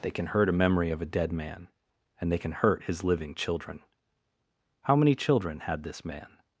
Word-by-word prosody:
'They - - -4
can 85 - -5
hurt 105 +4 +3
a - - +2
memory 90 -2 +3
of 80 +1 -4
a - - -3
dead 80 +1 -2
man, 80 +1 -7 0.5
and 85 - -2
they 85 - +2
can 85 -1 -6
hurt - - +2
his 90 +1 -5
living 80 -5 -1
children. 85 -3 -5 1.0
How 135 - +5
many 145 -1 +6
children 100 - 0
had 80 -2 -5
this 85 - -11
man? - - -10
85 Hz, 200 wpm, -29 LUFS, 80-90 Hz, 1.0 s, many